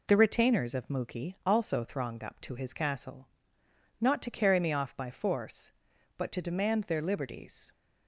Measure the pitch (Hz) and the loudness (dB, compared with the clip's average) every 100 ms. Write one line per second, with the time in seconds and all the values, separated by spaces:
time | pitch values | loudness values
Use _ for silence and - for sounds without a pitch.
0 | - 202 220 - 240 214 120 127 - 139 | 4 6 6 6 4 4 2 -4 -2 -2
1 | 120 117 151 185 - 220 - 123 120 139 | -2 -6 -8 -4 2 2 4 0 0 -4
2 | 120 113 113 - - 127 131 - 151 139 | -4 -6 -10 -10 -8 -6 -6 -2 -2 -2
3 | - 127 - _ _ _ _ _ _ _ | -8 -12 -20 _ _ _ _ _ _ _
4 | 240 285 - - 202 185 170 147 131 - | 2 2 -2 2 4 4 2 0 -2 -4
5 | 127 - 208 135 113 - - _ _ _ | -8 -2 -2 0 -4 -12 -14 _ _ _
6 | _ - - 185 170 180 208 220 - 160 | _ -8 -4 -2 -2 -2 0 0 0 -2
7 | 160 190 139 - - - - _ _ _ | 0 -2 -4 -8 -10 -10 -10 _ _ _